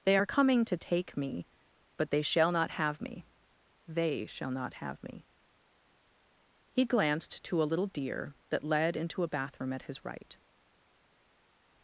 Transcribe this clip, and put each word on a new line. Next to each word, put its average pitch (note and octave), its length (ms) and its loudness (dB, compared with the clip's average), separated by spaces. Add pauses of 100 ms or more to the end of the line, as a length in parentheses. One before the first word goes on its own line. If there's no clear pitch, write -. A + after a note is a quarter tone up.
They G3 140 6
are G3 100 4
coming C4 400 4
to F3+ 120 0
take - 400 -2
me, C#3+ 280 -4 (520)
but D3+ 140 0
they D3+ 120 2
shall E3 280 4
not E3+ 200 2
have D3+ 300 -2
me. - 240 -10 (640)
They D#3 380 -2
shall - 260 -8
not B2+ 240 -4
have C#3 280 -10
me." - 220 -12 (1500)
He B3+ 140 4
glanced E3 580 2
to E3+ 180 0
a D#3 40 4
little E3 220 0
deer C#3+ 480 -4 (140)
that - 140 0
led D#3 320 0
into E3+ 280 -4
a E3 40 0
bathroom C3+ 460 -4
at C3 100 -6
his - 220 -12
right. B2 320 -12 (1500)